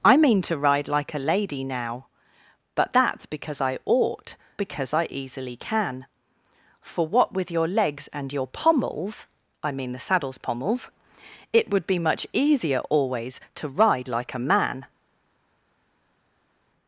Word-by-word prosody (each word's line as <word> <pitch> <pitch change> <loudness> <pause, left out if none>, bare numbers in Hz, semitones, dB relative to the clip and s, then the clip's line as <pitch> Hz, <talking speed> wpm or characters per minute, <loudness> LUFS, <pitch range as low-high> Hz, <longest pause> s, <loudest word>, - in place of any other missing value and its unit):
I 255 - +9
mean 255 -11 +6
to 165 - -1
ride 145 0 +3
like 145 +1 -1
a 140 -2 -4
lady 185 -9 0
now, 125 -1 -5 0.7
but - - +1
that's - - +3
because 150 -1 -6
I 130 -1 0
ought, 255 - +1 0.2
because 145 -9 -4
I 160 +2 +2
easily 130 -2 -7
can; 155 - -2 0.8
For 165 -2 -2
what 240 +10 +3
with 185 -1 -2
your 165 -1 +1
legs 175 -6 0
and 140 -2 -7
your 135 -2 -2
pommels 220 - +1 0.4
(I 150 - 0
mean 135 -2 -5
the 125 0 -4
saddle's 140 -9 +1
pommels), 195 - -2 0.6
it 455 -1 +4
would 195 -4 +1
be 190 - +2
much 165 -2 +1
easier 260 - +3
always 130 -4 0
to 150 - -4
ride 140 -4 +3
like 125 +1 -4
a - - -3
man. 135 -1 +1
145 Hz, 145 wpm, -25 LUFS, 130-195 Hz, 0.8 s, I